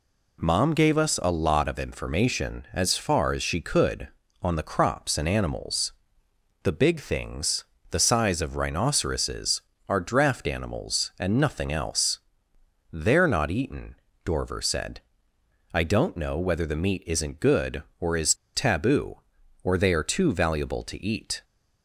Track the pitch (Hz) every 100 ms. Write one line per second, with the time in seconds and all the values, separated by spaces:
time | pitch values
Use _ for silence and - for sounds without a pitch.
0 | _ _ _ - 82 85 147 160 156 156
1 | 156 - 90 82 80 76 76 67 65 -
2 | 65 76 123 - 62 57 - - 92 -
3 | - 147 69 69 - 85 - 175 95 52
4 | - _ _ _ 90 82 - - 147 -
5 | - - 76 104 87 58 50 - - -
6 | _ _ _ _ _ _ 101 76 151 165
7 | - 69 57 62 - - - _ - 85
8 | - 117 110 87 76 69 71 78 127 143
9 | 67 64 - 58 52 - _ _ - 98
10 | 87 123 147 120 80 64 62 60 50 -
11 | - _ 92 113 151 - 69 78 55 -
12 | - - _ _ _ _ _ _ _ 82
13 | 78 156 180 90 73 104 135 69 57 -
14 | _ _ - 78 62 57 - 67 50 -
15 | _ _ _ _ _ _ _ 87 82 101
16 | 190 - 71 71 90 82 78 78 95 95
17 | - 82 76 67 127 123 65 65 - _
18 | 87 82 78 - _ - 127 85 107 139
19 | 50 - _ _ - _ 92 90 95 82
20 | - - 180 95 82 78 65 62 - -
21 | 101 107 - - _ _ _ _